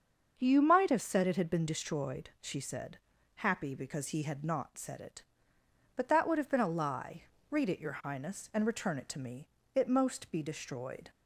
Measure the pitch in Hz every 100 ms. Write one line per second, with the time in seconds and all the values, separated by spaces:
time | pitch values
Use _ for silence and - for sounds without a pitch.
0 | _ _ _ _ 254 277 294 359 392 220
1 | - 190 185 185 170 170 160 160 - 156
2 | 139 139 - _ - 139 - 135 - -
3 | _ _ _ - 214 185 147 135 135 156
4 | 135 160 147 139 156 156 - - - 131
5 | - - _ _ _ _ _ _ _ -
6 | 254 311 311 311 269 262 190 165 147 123
7 | - 170 - _ _ 302 233 - 156 -
8 | 143 139 143 202 - 220 214 226 202 143
9 | - 147 127 123 - _ _ 180 - 262
10 | 262 - - 160 151 - - 127 127 -
11 | - _